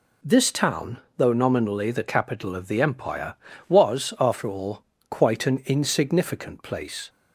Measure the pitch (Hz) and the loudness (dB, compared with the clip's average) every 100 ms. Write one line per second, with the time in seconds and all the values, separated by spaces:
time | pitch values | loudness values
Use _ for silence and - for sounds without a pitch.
0 | _ _ 143 247 247 - 175 85 82 120 | _ _ 2 4 4 0 -2 -2 -10 -12
1 | _ - 123 117 127 127 110 101 107 117 | _ 0 2 4 4 4 2 0 -2 -4
2 | - - - 117 95 92 92 104 147 127 | -2 -2 -2 -8 -6 -8 -4 0 0 -2
3 | 87 73 76 - - - - 180 143 131 | -8 -8 -10 -12 -20 -20 4 4 4 0
4 | - - 127 - 113 98 98 104 _ _ | -6 0 0 0 -6 -6 -8 -8 _ _
5 | _ - 127 117 139 131 - 139 143 - | _ 2 2 2 0 -2 -2 -2 0 -2
6 | 139 170 170 98 - 78 - 90 73 - | 0 0 -2 -8 -12 -14 -10 -10 -10 -14
7 | - _ _ | -16 _ _